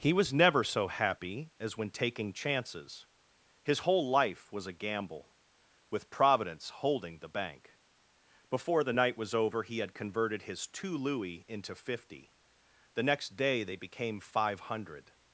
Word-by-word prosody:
He 150 +2 +5
was 195 -6 +4
never 175 +4 +8
so - - +1
happy 135 - -2
as 110 0 -5
when 110 -2 -4
taking 120 -5 -2
chances; 140 -1 -3 0.6
his 145 +1 +1
whole 180 -6 +4
life 140 +2 +3
was 100 -2 -7
a 95 - -8
gamble, 100 -3 -5 0.6
with - - -4
Providence 135 -1 +4
holding 125 - -1
the - - -14
bank. - - -7 0.7
Before 155 +4 +2
the 125 -3 -1
night 125 -2 +4
was 110 -1 -5
over 110 0 +2
he 115 +1 -5
had 95 -3 -4
converted 110 -1 -2
his - - -5
two 190 -4 -6
louis 130 - -3
into 105 -4 -9
fifty. - - -9 0.6
The - - 0
next 145 +1 +1
day 135 -4 +3
they 95 -2 -6
became 105 +4 -6
five 105 0 0
hundred. 110 -3 -9
115 Hz, 155 wpm, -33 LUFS, 105-140 Hz, 0.7 s, never